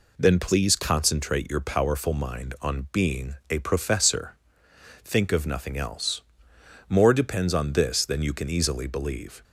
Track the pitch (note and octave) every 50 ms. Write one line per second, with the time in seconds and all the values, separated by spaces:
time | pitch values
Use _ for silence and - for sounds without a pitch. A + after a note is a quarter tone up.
0 | _ _ _ - - F#2+ F#2 F2 - - F#2+ G2 F#2+ G2+ - - - - E2 D2+
1 | D2 - - D2+ C#2+ - D2+ C#2+ - - D2 C#2+ C#2 - - C#2 C#2 C#2+ D2 C#2+
2 | - E2+ D#2 C#2+ C#2 B1+ B1 A#1+ C2 C2 C2+ - - D2 C#2 C#2 C2 - - G2+
3 | F#2+ D#2+ C2+ B1+ B1+ C2 C#2 - _ _ D#2+ D2 - - G2 F2+ - - G#2+ G2+
4 | - - - - - - - _ _ _ _ _ _ _ _ - - - - -
5 | _ - - A2+ G2+ - F#2+ D#2+ D2+ D2+ C2+ B1+ - - C2+ C#2 C#2 A1 G#1+ -
6 | - - - - _ _ _ _ _ _ _ - - - - - - _ F#2 G2
7 | G#2 A#2 B2+ C3+ C3 - - G2 F#2 F2 F2 D#2+ D2+ C#2+ C#2+ F2 D#2 C2 - -
8 | - - C#2 D2 D2+ D2 C#2+ - C#2+ C#2 E2 E2+ D#2+ D2+ C#2 B1 C2 B1+ - C#2+
9 | C#2 C#2+ B1+ A#1 G1+ - - - _ _